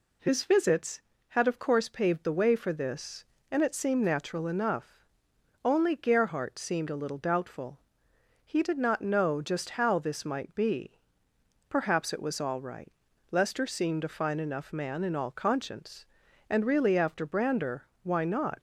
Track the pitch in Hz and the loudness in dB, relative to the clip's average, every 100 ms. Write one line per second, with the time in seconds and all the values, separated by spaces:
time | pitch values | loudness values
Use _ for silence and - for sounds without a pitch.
0 | _ _ - 262 - 392 - 165 - - | _ _ 0 0 4 4 6 2 0 -14
1 | _ _ _ 240 240 247 - 233 226 - | _ _ _ 2 2 0 2 2 2 0
2 | 190 165 - 156 220 233 190 156 135 135 | 2 2 0 2 4 4 0 -2 -4 -4
3 | - - _ _ _ 269 311 - 277 262 | -10 -16 _ _ _ 0 0 0 0 2
4 | 202 147 - 170 165 175 220 127 - _ | 2 0 -2 -6 -2 -2 0 -2 -6 _
5 | _ _ _ _ _ _ 247 302 339 311 | _ _ _ _ _ _ 2 4 2 0
6 | 233 233 220 156 127 - - 170 156 147 | 4 4 4 0 -6 -8 -4 -2 -2 -4
7 | 143 143 170 175 175 - 131 143 _ _ | -6 -4 0 0 0 -10 -10 -12 _ _
8 | _ _ _ _ _ 302 320 294 240 226 | _ _ _ _ _ -2 0 0 0 0
9 | 202 202 180 147 151 180 - - 240 180 | 0 2 2 0 -2 -4 -4 -2 2 2
10 | 156 147 151 139 - - 220 143 - _ | 0 -6 -6 -6 -6 -2 0 0 -6 _
11 | _ _ _ _ _ _ _ 285 214 165 | _ _ _ _ _ _ _ -2 2 0
12 | - - 151 - 143 131 131 117 - _ | 0 -6 -6 -4 -4 -4 -8 -12 -16 _
13 | _ _ _ 175 202 - 262 - 170 160 | _ _ _ 0 0 0 -4 0 0 0
14 | 156 - 156 151 151 135 - 156 139 143 | -4 -2 -2 -2 -4 -6 -6 -6 -6 -4
15 | 185 156 127 - 202 262 - 110 - - | -2 -2 -4 -2 0 0 -4 -12 -14 -20
16 | - _ _ _ _ 220 220 294 247 180 | -20 _ _ _ _ 0 2 2 4 4
17 | 160 - 156 196 247 247 139 123 _ _ | 2 -2 -4 0 0 0 -2 -6 _ _
18 | 180 175 165 226 285 - | -2 0 0 -2 -4 -4